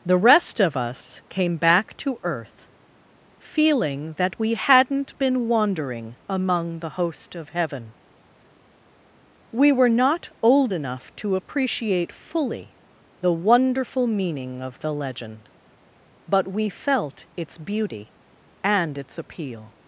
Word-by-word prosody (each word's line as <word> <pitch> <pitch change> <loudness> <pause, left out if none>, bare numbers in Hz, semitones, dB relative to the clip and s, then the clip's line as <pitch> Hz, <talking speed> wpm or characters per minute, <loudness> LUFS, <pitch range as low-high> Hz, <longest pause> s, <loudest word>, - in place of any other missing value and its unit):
The 180 0 +4
rest 245 - +6
of 175 -8 +3
us 125 0 -6
came 175 -3 -1
back 170 +5 +4
to 270 -3 -3
earth, 135 -11 -7 0.7
feeling 160 - 0
that 180 +5 -2
we 225 +1 +1
hadn't 265 +3 +4
been 255 -3 +1
wandering 150 - -1
among 180 -3 -1
the 165 -1 -7
host 175 +1 -5
of 160 -3 -10
heaven. 140 -10 -4 1.6
We 280 +5 +5
were 255 -2 +5
not 260 +8 +2
old 255 -1 +5
enough 135 -7 -6
to 200 -3 -2
appreciate 200 - -1
fully 310 -6 -5 0.4
the 180 -1 +2
wonderful 250 +7 +3
meaning 145 - -3
of 130 -1 -9
the 155 0 -3
legend; 120 -7 -8 0.8
but 195 -1 +3
we 210 +3 -2
felt 220 - -2
its 170 -2 -8
beauty 195 - -5 0.5
and 185 -8 +1
its 140 +4 -11
appeal. 120 - -10
180 Hz, 125 wpm, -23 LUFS, 145-235 Hz, 1.6 s, rest